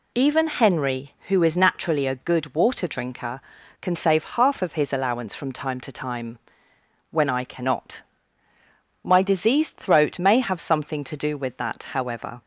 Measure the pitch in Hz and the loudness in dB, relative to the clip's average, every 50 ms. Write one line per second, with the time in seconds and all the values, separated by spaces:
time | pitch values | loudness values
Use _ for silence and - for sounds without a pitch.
0 | _ _ _ 240 262 294 294 311 320 320 - - 240 202 180 160 139 135 131 131 | _ _ _ 2 2 4 4 2 0 0 2 2 4 4 4 4 0 0 -2 -2
1 | 139 - _ _ - - 196 185 170 165 151 180 185 185 - - - 175 160 143 | -6 -12 _ _ -4 0 2 4 4 4 4 4 2 2 2 0 -2 -2 0 0
2 | 139 131 135 131 _ - 170 165 - 131 123 151 180 247 254 - - 160 - 135 | 0 -2 -2 -4 _ 0 0 0 0 -2 _ 0 2 2 2 -2 -6 -4 -4 -6
3 | 123 127 123 - - 120 123 135 _ - - - - - _ _ - 175 175 - | -6 -6 -8 -8 -8 -8 -8 -8 _ -20 -20 -20 -20 -20 _ _ -4 -4 -4 0
4 | - 165 156 156 - - - - 240 277 - - 190 170 - 160 147 - 147 131 | 2 2 2 2 0 -4 0 2 2 2 2 0 -4 -4 0 -2 -2 -2 -2 -4
5 | 135 127 120 120 120 107 - - 147 135 127 - - 135 127 127 - - 123 - | -2 -2 -4 -4 -6 -8 -8 -8 -8 -8 -8 -6 -6 -6 -6 -6 -8 -10 -10 -8
6 | - 127 123 120 117 117 117 - _ _ _ _ _ _ _ _ _ _ _ _ | -8 -6 -6 -6 -6 -10 -12 -14 _ _ _ _ _ _ _ _ _ _ _ _
7 | _ _ - 160 147 143 127 123 127 - - - 123 131 123 - _ - - - | _ _ 0 0 0 2 0 -2 -4 -6 -10 -4 -2 -2 -2 -2 _ -12 -14 -14
8 | _ _ _ _ _ _ _ _ _ _ _ _ _ _ _ _ _ _ _ _ | _ _ _ _ _ _ _ _ _ _ _ _ _ _ _ _ _ _ _ _
9 | _ 170 185 185 190 190 196 175 - 226 262 294 311 - - - - - 175 151 | _ 2 4 4 4 2 0 2 2 2 2 2 0 -2 -6 -10 2 4 4 6
10 | 151 - - - 175 190 220 262 240 - 185 165 - - 170 151 147 - 156 147 | 4 2 0 2 4 4 4 4 2 -2 -4 -4 0 0 0 0 0 -4 -6 -6
11 | 139 - 156 139 - 151 151 139 135 127 - - 123 113 - - - - - 135 | -6 -6 -6 -4 -2 -4 -2 -2 -4 -6 -4 -4 -6 -6 -4 -8 -12 -6 -4 -4
12 | 127 123 117 113 - 107 113 123 _ | -2 -2 -6 -6 -8 -12 -12 -14 _